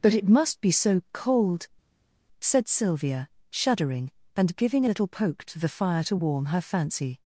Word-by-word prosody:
'But 215 -1 +6
it 200 -3 0
must 285 +10 +5
be 195 -4 +3
so 190 +2 +4
cold,' 220 -9 0 0.7
said 255 -4 +3
Sylvia, 145 - -1 0.2
shuddering 140 - -1 0.2
and 185 -2 +1
giving 255 +2 +1
a - - +2
little 210 -3 +1
poke 185 -4 -4
to 165 - -13
the 165 0 -1
fire 170 0 -1
to 200 - -1
warm 150 -6 -1
her 175 +5 -1
fancy. 150 -7 -4
185 Hz, 170 wpm, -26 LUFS, 155-220 Hz, 0.7 s, But